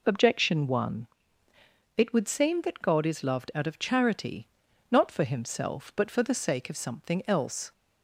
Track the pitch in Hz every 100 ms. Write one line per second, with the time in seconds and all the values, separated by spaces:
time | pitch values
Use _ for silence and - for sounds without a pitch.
0 | - 202 233 - - 160 139 123 117 110
1 | 117 _ _ _ _ _ _ _ _ -
2 | 233 233 208 - 294 349 339 - - 156
3 | 156 156 135 131 - 151 151 - - 254
4 | 247 196 117 104 - _ _ _ _ 240
5 | - - 131 127 117 - - 80 - -
6 | 208 - 240 254 - 131 - - - 120
7 | - 175 - 185 123 - - _ _ _